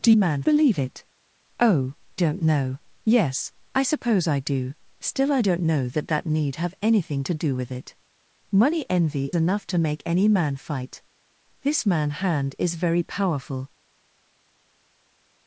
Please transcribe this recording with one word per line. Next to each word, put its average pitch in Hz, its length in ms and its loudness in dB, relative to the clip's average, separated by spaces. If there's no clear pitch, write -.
"Do 233 120 4
man 160 300 2
believe 294 380 2
it?" - 260 -4
"Oh, 143 360 2
don't 160 260 0
know. 143 360 0
Yes, 196 480 0
I 269 80 0
suppose 240 420 0
I 143 140 0
do. 131 340 -4
Still, 277 320 -2
I 269 80 2
don't 180 220 0
know 147 260 0
that 147 180 -4
that - 180 -2
need 151 320 -2
have 175 240 -4
anything 170 440 0
to 180 100 -2
do 143 220 -2
with 127 160 -6
it. 127 220 -12
Money 277 360 2
envy 151 460 0
enough 175 320 0
to 180 100 -2
make 151 280 0
any 180 220 2
man 160 300 2
fight. - 440 -8
This 302 240 -2
man 156 240 2
Hand 147 480 -2
is 170 160 -2
very 170 300 0
powerful." 139 680 -4